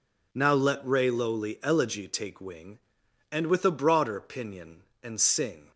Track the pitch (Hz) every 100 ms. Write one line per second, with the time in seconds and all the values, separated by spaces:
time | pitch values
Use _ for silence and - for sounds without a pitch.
0 | _ _ _ 127 143 143 139 135 127 131
1 | 127 120 117 113 107 107 139 160 120 104
2 | 92 - 104 - 95 82 87 107 _ _
3 | _ _ _ 151 160 180 190 147 170 160
4 | 135 98 - 131 110 95 82 82 _ _
5 | 120 107 - - 123 80 73